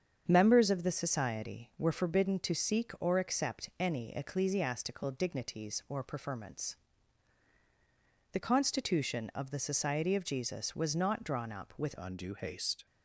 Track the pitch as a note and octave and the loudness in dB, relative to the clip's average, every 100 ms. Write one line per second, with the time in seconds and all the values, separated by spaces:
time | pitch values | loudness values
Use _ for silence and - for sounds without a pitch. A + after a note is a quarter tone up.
0 | _ _ - F3 G#3 A#3+ G3+ F#3 F3 - | _ _ 4 8 10 8 8 2 2 0
1 | E3 - B2+ A2 A2 G#2 A#2+ - D#3+ - | 0 0 0 -2 -6 -10 -14 0 0 2
2 | F3 F#3 G3 F#3+ - E3 - A3 A#3 - | 2 2 2 0 0 -2 2 0 -2 -4
3 | E3+ F#3 F#3 - C3+ - - _ F#3 C#3+ | 0 0 0 -2 -2 -4 -14 _ -2 -2
4 | A#2 - - F#3 F#3+ G3 C#3 B2 - - | -4 -6 -4 0 0 0 0 -2 -8 -6
5 | C#3 C3 F#3 C3+ - A2 G#2+ - - C#3+ | -6 -2 -2 -2 -6 -8 -8 -8 -6 -8
6 | B2 C#3+ - B2 G2+ - - - _ _ | -6 -8 -6 -8 -10 -8 -8 -10 _ _
7 | _ _ _ _ _ _ _ _ _ _ | _ _ _ _ _ _ _ _ _ _
8 | _ _ _ F#3+ - B3+ C#4 - - E3 | _ _ _ -6 2 2 4 0 0 0
9 | C3 A#2+ A2 - C3+ C#3 - C#3 D3 D3 | 0 -4 -4 -6 -6 -4 -2 0 0 0
10 | E3 G3 F3+ C3+ A#2+ G#2 - - D#3+ D#3 | 2 0 0 -4 -4 -4 -6 -2 -2 2
11 | F#3 A3 - C3 A#2 G2+ - - D3 - | 0 0 -2 -4 -4 -8 -10 -4 -4 -4
12 | F#2 F#2 F#2 G2+ F#2+ - - - - _ | -8 -6 -6 -6 -8 -4 -4 -4 -10 _